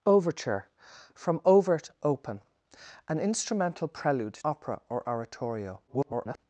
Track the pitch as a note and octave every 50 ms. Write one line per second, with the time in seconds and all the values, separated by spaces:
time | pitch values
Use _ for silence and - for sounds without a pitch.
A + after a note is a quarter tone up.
0 | _ G#3 G3+ G3+ E3+ E3+ D3+ - - B2+ G#2 G2 - _ _ _ - - - -
1 | - - _ - - F3+ E3 D#3+ - F#3 F#3+ G3+ F#3 F#3 E3+ D3+ - - _ _
2 | - D3+ C#3+ - - - G#2 G2 _ _ _ _ _ _ - - - - - -
3 | _ - D#3+ D#3 - G3+ A3+ - - - A#3 G3+ F3+ F3 F3 - E3+ D#3 - -
4 | - D3+ C#3+ B2+ A2 G#2+ - - - D#3 C#3+ _ - - A2 - _ _ A#2+ A#2+
5 | - - A#2+ A#2 A#2 _ - - B2+ A#2 A2+ A2 G2+ F#2+ F#2+ - _ _ - C3
6 | C#3 _ A#2+ A#2+ - - - - _